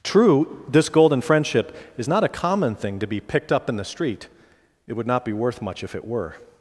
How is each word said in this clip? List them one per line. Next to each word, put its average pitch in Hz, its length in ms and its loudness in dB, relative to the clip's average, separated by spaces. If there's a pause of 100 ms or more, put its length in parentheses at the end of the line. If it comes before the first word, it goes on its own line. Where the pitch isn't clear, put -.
True, 175 640 4
this 151 200 4
golden 156 320 4
friendship 147 560 0 (220)
is 117 100 -6
not 180 180 2
a - 40 0
common 175 460 -2
thing 98 260 -6
to 104 60 -4
be 104 140 -4
picked - 300 -4
up 139 180 0
in 120 80 -4
the 98 80 -6
street. - 440 -6 (580)
It - 60 -12
would 113 140 -6
not 123 200 -2
be 110 80 -4
worth 117 280 -4
much 95 220 -8
if 98 120 -10
it 92 120 -10
were. 104 300 -6 (240)